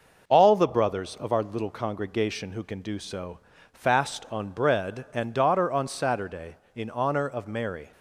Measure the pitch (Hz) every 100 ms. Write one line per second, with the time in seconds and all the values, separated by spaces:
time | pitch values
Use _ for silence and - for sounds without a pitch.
0 | _ _ _ 147 202 202 156 113 104 95
1 | 92 - 117 113 104 113 107 - 113 101
2 | 98 113 107 - 98 104 104 98 101 101
3 | - 95 90 87 _ - - - 127 123
4 | 143 - - 110 101 92 143 117 92 113
5 | 127 120 117 117 139 190 175 139 135 -
6 | 139 113 95 87 82 82 _ 117 110 120
7 | 135 143 143 120 101 113 113 87 73 _